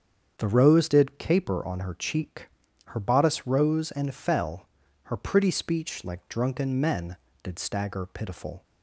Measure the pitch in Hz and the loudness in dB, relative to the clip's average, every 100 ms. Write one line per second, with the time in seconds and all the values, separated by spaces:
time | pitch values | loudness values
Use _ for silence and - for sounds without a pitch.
0 | _ _ _ - 104 117 143 160 156 147 | _ _ _ -6 2 6 8 6 6 4
1 | 139 _ - 185 - 92 - 92 95 87 | 4 _ 0 0 2 -4 -4 -6 -6 -6
2 | - 156 - - - _ _ _ - 113 | -4 -4 -6 -14 -20 _ _ _ -8 -6
3 | 98 127 156 - 123 135 151 160 156 143 | 2 4 4 0 -2 2 2 0 -4 -4
4 | 139 - - 147 82 82 _ _ _ _ | -6 -4 0 0 0 -6 _ _ _ _
5 | - 110 - 196 190 - - 170 - - | -8 -8 0 2 2 -2 -4 -4 -4 -10
6 | 90 87 _ 117 127 127 135 131 156 107 | -8 -10 _ -2 -2 -2 -2 0 0 -2
7 | 85 90 _ _ 92 87 - 101 101 98 | -6 -12 _ _ -10 -8 -6 -4 -4 -6
8 | 90 - 107 92 85 78 _ _ | -8 -8 -10 -8 -12 -12 _ _